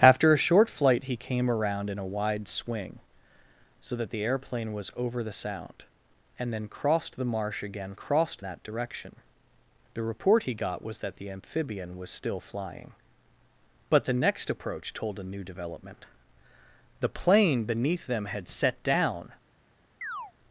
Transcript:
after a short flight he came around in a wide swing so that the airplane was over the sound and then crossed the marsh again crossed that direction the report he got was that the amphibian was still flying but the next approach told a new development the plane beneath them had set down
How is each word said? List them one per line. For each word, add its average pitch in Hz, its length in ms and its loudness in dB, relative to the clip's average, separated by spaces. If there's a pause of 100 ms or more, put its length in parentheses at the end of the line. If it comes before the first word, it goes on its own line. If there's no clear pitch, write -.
after 131 320 10
a 147 40 6
short 202 300 6
flight 131 380 4
he 127 100 -2
came 123 340 0
around 104 380 0
in 101 120 -4
a 95 80 -4
wide 104 400 -2
swing 107 520 -4 (800)
so - 160 -6
that 113 140 -4
the 107 140 -4
airplane 117 500 -2
was 104 240 -6
over 123 240 -2
the 107 120 -4
sound - 500 -6 (560)
and 123 120 -2
then 107 160 -4
crossed 156 500 0
the 127 80 -2
marsh 110 360 -2
again 98 320 -8
crossed 151 500 0
that 92 220 -10
direction - 540 -8 (760)
the 117 80 -4
report 190 420 4
he 123 120 -4
got 95 280 -4
was 110 160 -8
that 98 180 -6
the 98 120 -8
amphibian 98 680 -6
was 90 140 -8
still 104 300 -4
flying 95 540 -10 (960)
but 147 140 4
the 127 100 0
next 151 340 0
approach 98 420 -6
told 104 280 -6
a 95 40 -8
new 95 200 -8
development 87 640 -10 (920)
the 123 80 0
plane 175 560 4
beneath 120 420 -2
them 110 180 -2
had 101 240 -8
set - 340 0
down 135 520 0 (1160)